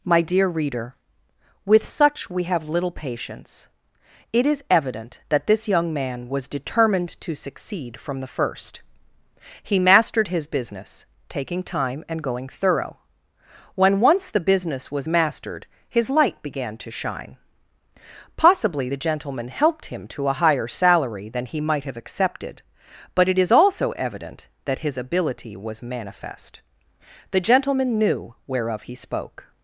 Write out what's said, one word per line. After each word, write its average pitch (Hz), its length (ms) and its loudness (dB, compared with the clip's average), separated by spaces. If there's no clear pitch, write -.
My 170 200 4
dear 185 240 2
reader, 135 480 -4
with 214 220 6
such - 420 2
we 180 180 -2
have 165 220 0
little 175 220 0
patience. 123 800 -8
It 240 140 4
is 294 200 0
evident 123 640 0
that 147 160 2
this 214 220 2
young 170 260 0
man 127 340 -4
was 135 200 -2
determined 185 760 0
to 160 140 -6
succeed 139 640 -6
from 135 220 -6
the 131 80 -6
first. - 540 -4
He 190 200 0
mastered 196 480 4
his 165 180 -2
business, 110 580 -4
taking 175 380 -6
time 139 420 -4
and 160 160 -6
going 127 240 -4
thorough. - 520 -2
When 196 240 4
once 311 320 4
the 170 160 0
business 185 420 0
was 143 200 -4
mastered 151 580 -2
his 233 220 2
light 285 320 2
began 123 340 -6
to - 140 -10
shine. - 460 -8
Possibly 156 560 4
the 139 80 -4
gentleman 139 500 -4
helped 302 380 0
him 104 240 -10
to 139 180 -4
a 135 60 2
higher 135 340 2
salary 123 640 2
than 123 160 -4
he 151 160 -6
might 151 240 -2
have 135 100 -8
accepted, - 680 -4
but 185 160 4
it 185 100 2
is 180 120 4
also 262 400 4
evident 107 580 -8
that 135 140 -2
his 143 180 -4
ability 127 580 -4
was 107 260 -8
manifest. 120 840 -8
The 190 100 2
gentleman 262 560 2
knew 139 380 0
whereof 117 380 -2
he 123 120 -10
spoke. - 520 -6